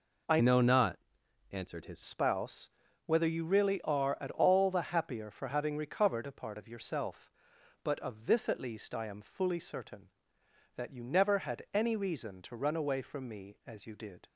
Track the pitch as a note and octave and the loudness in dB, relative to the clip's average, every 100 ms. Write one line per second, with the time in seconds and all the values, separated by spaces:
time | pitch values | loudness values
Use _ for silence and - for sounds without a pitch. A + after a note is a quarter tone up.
0 | _ _ - D#3+ A#2+ B2+ B2 C3 G#2 - | _ _ 0 6 6 8 6 6 4 0
1 | _ _ _ _ _ G2 F2+ E2+ - E2 | _ _ _ _ _ -8 -6 -8 -10 -12
2 | - - C#3 F#2+ A2+ - - _ _ _ | -12 0 2 2 -4 -10 -16 _ _ _
3 | - D#3+ E3 E3 E3 G3 G3+ G3 - C#3+ | 0 2 2 0 2 2 4 0 0 2
4 | C#3 C#3+ C#3+ - E3+ F#3+ F#3+ F3+ - F3 | 2 0 -4 4 6 6 4 0 0 -2
5 | - A#2 G#2+ - B2+ D3 D3+ D3 D3 - | -2 -6 -6 -8 -2 -2 -2 -4 -6 2
6 | G#3 A#2 B2 - A#2+ G#2 G2+ A#2 - D3+ | 2 2 -6 -10 -8 -8 -10 -12 -6 -4
7 | A2 - - _ _ _ _ _ - D3 | -4 -6 -20 _ _ _ _ _ -2 -2
8 | C#3+ A2 A#2 A3+ - - B2+ A2 - A#2 | -4 -6 2 2 2 -2 -4 -6 -6 -4
9 | A2 G2+ - - F#3 F3 - C#3 - G#2+ | -4 -6 -12 -2 -2 -2 -6 -8 -10 -16
10 | G2 _ _ _ _ _ _ - B2 C3 | -18 _ _ _ _ _ _ -10 -8 -8
11 | A#2+ E3+ G3 G3+ D3+ A#2 - G#3 A#3 A3 | 0 2 4 2 0 -6 -2 -2 0 0
12 | G3 D3 A2 F#2 - A#2 C#3 E3 C#3+ C3+ | -2 -4 -6 -10 -12 -4 -2 0 0 -2
13 | B2 C#3+ B2+ G#2+ G2 - - G#2+ - G#2 | -4 -8 -8 -8 -12 -14 -14 -12 -12 -10
14 | G#2+ F2+ - | -10 -12 -20